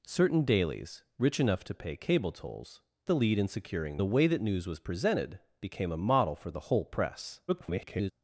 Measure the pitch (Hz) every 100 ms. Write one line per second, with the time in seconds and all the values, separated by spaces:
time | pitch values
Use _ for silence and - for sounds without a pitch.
0 | - - 180 160 131 104 82 53 - -
1 | _ - 123 - 123 92 - - 87 73
2 | - 175 90 - 69 53 62 - _ _
3 | - 160 110 104 98 - - 87 78 73
4 | 98 123 165 165 107 95 87 78 - 90
5 | 185 185 69 92 _ _ 98 - 90 82
6 | 104 135 95 71 87 80 - 117 80 -
7 | 80 - - - - 180 - 95 - -
8 | 98 _